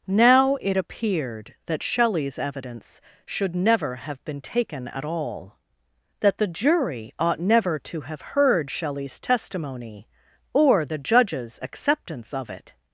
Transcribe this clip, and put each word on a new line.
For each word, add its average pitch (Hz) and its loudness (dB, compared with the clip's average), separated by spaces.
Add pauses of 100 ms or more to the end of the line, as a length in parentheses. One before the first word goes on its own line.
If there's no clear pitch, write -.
Now 254 6
it 190 0
appeared 151 -2 (120)
that 160 -2
Shelley's 185 0
evidence 131 -8 (240)
should 185 -2
never 180 2
have 135 -8
been 143 -6
taken 151 -4
at 135 -6
all, 120 -6 (640)
that 202 4
the 208 0
jury 180 0
ought 165 2
never 185 2
to - -6
have 143 -10
heard 220 2
Shelley's 143 -4
testimony 127 -4 (440)
or 254 6
the 147 -4
Judge's 147 0
acceptance - -4
of 131 -6
it! - -14 (200)